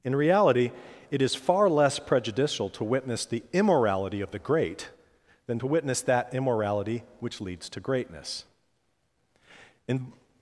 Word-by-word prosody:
In 130 0 -1
reality 145 - +5 0.4
it 140 -2 -2
is 130 0 +3
far 180 +9 +4
less 145 -3 +4
prejudicial 130 -2 0
to 110 - -7
witness 125 -1 -2
the 115 0 -5
immorality 105 - +2
of 95 -1 -7
the - - -8
great - - -1 0.6
than 120 -1 -4
to 120 - -6
witness 140 -3 0
that 125 0 +1
immorality 110 -3 -1 0.2
which 120 -1 -8
leads 90 -5 -10
to - - -11
greatness. 120 - -5 1.4
In 125 -1 -3
125 Hz, 140 wpm, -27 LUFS, 110-140 Hz, 1.4 s, reality